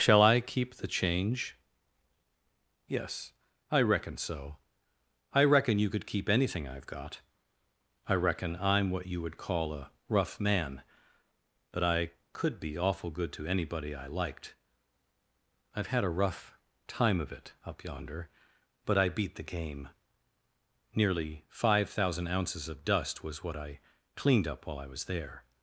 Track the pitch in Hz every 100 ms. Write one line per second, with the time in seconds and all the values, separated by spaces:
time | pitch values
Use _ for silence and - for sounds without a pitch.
0 | - 107 107 120 - 131 127 - - -
1 | 90 87 101 123 - - _ _ _ _
2 | _ _ _ _ _ _ _ _ _ 143
3 | - - - _ _ _ _ 147 117 90
4 | 90 76 - 76 71 73 _ _ _ _
5 | _ _ _ 139 143 143 131 104 104 104
6 | - 104 92 110 135 85 69 67 - 73
7 | 73 - _ _ _ _ _ _ _ _
8 | - 95 87 - 87 85 98 101 98 92
9 | 92 87 82 78 - 87 80 76 69 _
10 | _ 107 90 - 101 98 73 67 - _
11 | _ _ _ _ _ _ _ 87 87 85
12 | 85 _ _ - 160 104 78 76 95 92
13 | 87 82 82 - 78 95 78 82 73 69
14 | 67 82 82 - - - _ _ _ _
15 | _ _ _ _ _ _ _ - 101 127
16 | 98 85 98 - - - _ _ - -
17 | 117 92 71 - - _ - 78 90 67
18 | 67 80 85 _ _ _ _ _ - 98
19 | 92 85 95 - 92 87 80 71 71 _
20 | _ _ _ _ _ _ _ _ _ 110
21 | 104 87 78 78 _ - 113 104 101 -
22 | 92 85 85 92 92 85 73 73 - 98
23 | - - 80 76 87 76 73 71 _ _
24 | _ - 139 123 76 69 - 71 69 67
25 | - 90 73 - _ _